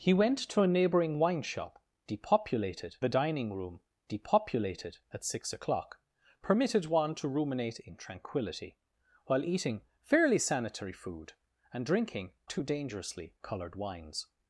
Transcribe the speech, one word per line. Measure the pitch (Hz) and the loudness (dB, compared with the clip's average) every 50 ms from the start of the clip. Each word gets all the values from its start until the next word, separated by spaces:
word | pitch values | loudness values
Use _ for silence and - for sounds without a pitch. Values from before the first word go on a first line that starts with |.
| - | 6
He | 180 185 | 6 6
went | 185 208 240 269 262 - - | 6 6 4 2 -2 -4 0
to | - 214 196 | 2 4 4
a | |
neighbouring | 185 180 180 185 180 180 175 170 160 151 147 | 6 6 4 4 4 4 2 2 2 2 2
wine | 160 175 185 156 117 | 2 2 2 -2 -4
shop | - - - 85 - _ - _ _ _ _ _ | -6 -6 -6 -8 -8 _ -20 _ _ _ _ _
depopulated | - 110 - - - 208 214 214 - 131 113 101 95 90 - - - - _ | -8 -8 -8 2 4 4 4 4 0 -2 -2 -2 -2 -4 -8 -12 -12 -6 _
the | 131 | -2
dining | 123 117 160 147 160 160 143 120 107 | 2 2 2 2 2 -2 -2 -4 -4
room, | 98 95 92 90 85 - _ _ _ _ _ _ | -4 -4 -6 -6 -8 -14 _ _ _ _ _ _
depopulated | 107 104 _ - - 214 214 - - 120 104 98 87 - - 85 - - _ _ | -8 -8 _ 6 6 6 6 6 2 2 2 0 -2 -4 -10 -12 -12 -14 _ _
at | - - - | -12 -8 -6
six | - - 120 - - | -6 -6 -6 -6 -8
o'clock, | - - - - 135 98 - - - _ _ _ _ _ _ _ _ _ | -10 -6 -2 0 0 0 -2 -6 -18 _ _ _ _ _ _ _ _ _
permitted | - - 196 226 269 226 - 214 160 | 2 2 4 4 4 4 2 0 2
one | 156 165 160 151 151 156 | 4 2 2 2 2 -2
to | - - 143 | -4 -4 -2
ruminate | 131 151 151 143 131 127 120 117 113 - | 0 0 0 0 0 -2 -2 -4 -6 -8
in | - - 85 | -16 -16 -18
tranquillity, | - - - 92 90 - - - 143 113 90 80 - - - _ _ _ _ _ _ _ _ _ _ _ | -16 -14 -14 -14 -12 -12 -4 -4 -2 -2 -2 -6 -8 -12 -12 _ _ _ _ _ _ _ _ _ _ _
while | - 131 135 147 | 0 0 0 2
eating | 170 180 180 - 147 110 104 - _ _ _ | 0 -2 0 0 -2 -4 -4 -8 _ _ _
fairly | _ - 285 320 330 294 226 165 | _ 4 6 6 6 6 4 2
sanitary | - - 151 127 117 107 - - 104 95 90 | 2 0 0 0 -2 -4 -6 -6 -8 -8 -10
food | - - 95 87 80 80 - - _ _ _ _ _ _ _ | -8 -10 -10 -10 -10 -12 -16 -20 _ _ _ _ _ _ _
and | - 123 127 | -8 -8 -2
drinking | 127 175 226 233 - - 104 92 92 _ _ _ - | 0 0 0 0 -2 -4 -8 -8 -8 _ _ _ -8
too | - 185 143 | -6 -6 -2
dangerously | 147 147 147 143 127 104 98 85 - - 87 82 82 _ _ | -2 -4 -4 -4 -6 -6 -8 -8 -8 -10 -10 -12 -12 _ _
coloured | - - 110 95 87 85 82 | -10 -8 -6 -6 -6 -8 -8
wines. | 95 101 101 90 85 80 76 - - - _ _ _ _ | -8 -6 -6 -8 -10 -12 -10 -12 -12 -12 _ _ _ _